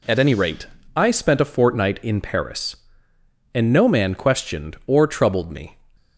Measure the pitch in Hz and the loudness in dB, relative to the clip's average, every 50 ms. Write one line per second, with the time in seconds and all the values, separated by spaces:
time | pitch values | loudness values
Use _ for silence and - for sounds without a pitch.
0 | _ - 113 120 135 147 123 98 92 82 80 - - - - - - - - 160 | _ 0 2 2 4 2 2 2 0 -2 -2 -6 -12 -18 -20 -20 -20 -8 -2 0
1 | 185 233 233 - - 170 147 139 143 - - - 120 117 - 117 98 98 98 - | 0 0 0 0 0 0 2 2 0 -2 2 2 2 2 4 2 0 0 -2 -4
2 | - 113 104 101 - - - 90 71 62 - - - - - _ _ - - _ | -4 -4 -4 -4 -4 -4 -4 -4 -4 -4 -10 -10 -10 -10 -12 _ _ -20 -20 _
3 | _ _ _ _ _ _ _ _ _ _ - 120 117 113 123 165 233 254 180 117 | _ _ _ _ _ _ _ _ _ _ -2 0 0 2 4 4 4 4 2 2
4 | 98 92 95 - - 165 - - - - - 76 73 78 - - - - 131 147 | 0 0 -4 0 0 0 0 0 -4 -8 -10 -8 -8 -12 -14 -14 -4 0 2 2
5 | 156 147 - - 135 107 95 92 82 85 76 69 76 - - _ _ _ _ _ | 2 2 2 0 0 2 2 -2 -6 -6 -10 -12 -14 -16 -20 _ _ _ _ _
6 | _ _ _ | _ _ _